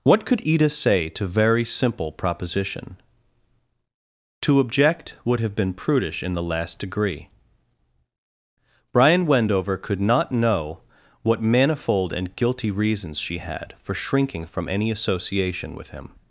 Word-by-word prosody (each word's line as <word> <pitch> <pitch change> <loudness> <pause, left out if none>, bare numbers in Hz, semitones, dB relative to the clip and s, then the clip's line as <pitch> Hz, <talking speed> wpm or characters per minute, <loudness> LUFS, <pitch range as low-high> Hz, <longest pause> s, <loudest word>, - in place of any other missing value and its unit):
What 215 - +5
could 250 -4 +1
Ida 155 -1 +4
say 100 - +2
to 100 +5 -5
very 110 +5 +3
simple 115 -8 -1
proposition? 90 +4 -4 1.4
To 140 -1 +4
object 140 +6 +2
would 120 0 +1
have 110 -3 -3
been 95 -4 -1
prudish - - -1
in 90 - -3
the 85 - -3
last 85 0 -4
degree. 100 -4 -4 1.6
Brian 160 +8 +6
Wendover 105 -8 +2
could 100 +1 -4
not 115 +7 +2
know 110 -10 0 0.4
what 115 0 +1
manifold 115 - +2
and 90 +1 -5
guilty 120 -2 -1
reasons 100 -6 -2
she 85 - -3
had 85 - -9
for - - -6
shrinking 135 -12 -2
from 90 0 -6
any 105 +4 -1
association 95 -3 -2
with - - -14
him. - - -14
105 Hz, 135 wpm, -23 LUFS, 90-125 Hz, 1.6 s, Brian